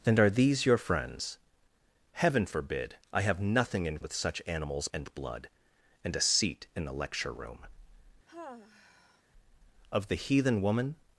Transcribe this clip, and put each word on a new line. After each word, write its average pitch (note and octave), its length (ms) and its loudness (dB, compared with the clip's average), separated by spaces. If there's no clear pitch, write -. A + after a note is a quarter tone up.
'And A2+ 160 6
are G#2 120 8
these C3 340 4
your A#2+ 140 6
friends?' B1+ 580 -4
'Heaven C3 340 4
forbid! C#2+ 480 -6
I F#2+ 80 2
have G2 180 2
nothing G#2 460 0
in D#2 140 -4
with - 140 -10
such - 320 -4
animals D2 460 -4
and D#2 220 -8
blood, B1 340 -8
and F2+ 100 -4
a - 60 -2
seat - 560 0
in E2+ 80 -4
the C#2 80 -6
lecture C#2 400 -6
room!' A#1 340 -12
'Of G#2 180 -2
the F2+ 60 0
heathen C3 460 2
woman? A#2+ 360 0